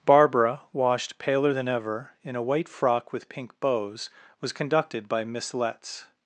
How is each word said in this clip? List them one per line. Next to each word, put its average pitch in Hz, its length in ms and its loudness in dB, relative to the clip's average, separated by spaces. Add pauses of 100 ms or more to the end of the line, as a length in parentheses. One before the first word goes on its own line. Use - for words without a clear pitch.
Barbara, 139 580 6 (120)
washed 123 460 -2
paler 139 340 0
than 131 140 -2
ever, 117 460 -4 (100)
in 127 120 -10
a 120 60 -4
white 143 260 -2
frock 120 460 0
with 123 160 -8
pink 127 300 -12
bows, 113 500 -2 (320)
was 131 100 -6
conducted 143 560 -2
by 113 160 0
Miss 117 300 -8
Letts. - 540 -6 (180)